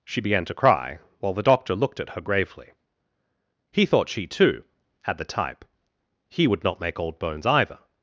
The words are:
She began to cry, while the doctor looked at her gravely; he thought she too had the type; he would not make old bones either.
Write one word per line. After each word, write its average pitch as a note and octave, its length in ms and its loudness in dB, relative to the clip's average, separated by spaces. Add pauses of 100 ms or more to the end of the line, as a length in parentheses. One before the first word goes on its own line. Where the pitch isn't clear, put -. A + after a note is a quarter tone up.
She - 180 -6
began G2+ 240 0
to - 80 -8
cry, C#2+ 460 2 (200)
while F#2+ 140 -2
the G2+ 100 -4
doctor B2+ 320 4
looked B2+ 240 -4
at - 120 -8
her - 100 -10
gravely; F#2 500 -4 (1000)
he G#3 140 2
thought - 240 2
she F2+ 180 -8
too B2+ 360 2 (380)
had - 160 -6
the E2 80 -8
type; - 400 -6 (640)
he - 180 0
would G2+ 200 0
not F2+ 160 -2
make E2+ 180 -6
old E2 200 -6
bones D#2 280 -6
either. B2+ 320 0 (240)